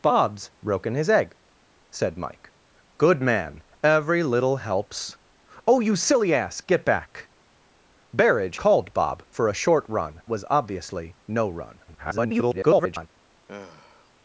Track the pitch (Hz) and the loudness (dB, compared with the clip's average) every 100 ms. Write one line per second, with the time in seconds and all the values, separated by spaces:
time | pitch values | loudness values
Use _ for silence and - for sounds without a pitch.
0 | - 240 117 104 - _ 104 95 - 123 | 2 2 0 -4 -18 _ -4 -2 -2 -2
1 | 156 214 87 _ _ _ _ _ _ - | 2 2 0 _ _ _ _ _ _ -4
2 | 98 82 76 - - _ _ _ _ - | -4 -4 -12 -12 -20 _ _ _ _ 2
3 | 151 165 127 110 76 76 - _ 151 156 | 2 4 2 0 -2 -12 -20 _ 2 4
4 | 147 170 156 120 131 135 107 95 - - | 2 0 2 2 2 -2 -2 -4 -4 -12
5 | - - _ _ _ - - 254 214 202 | -14 -16 _ _ _ -4 2 4 4 0
6 | - 269 202 139 95 - - 170 - 101 | 2 2 4 2 0 -8 0 0 2 0
7 | - - - _ _ _ _ _ _ _ | -2 -20 -20 _ _ _ _ _ _ _
8 | _ 117 220 123 92 - 202 175 87 95 | _ 0 2 2 -2 -2 2 2 0 -2
9 | 76 67 - - 113 98 - 156 - 107 | -2 -4 -12 -2 -2 0 2 2 0 -6
10 | 78 80 - 110 - 147 110 92 - 92 | -6 -12 -8 -8 0 -2 -2 -10 -8 -10
11 | 82 - - 113 107 85 57 57 - - | -10 -16 -6 -2 -2 -4 -12 -18 -20 -14
12 | 73 101 117 226 120 180 - 190 98 82 | -8 -4 -2 0 0 0 2 2 2 -8
13 | 80 _ _ _ - 101 95 82 - _ | -16 _ _ _ -18 -16 -16 -20 -20 _
14 | _ _ | _ _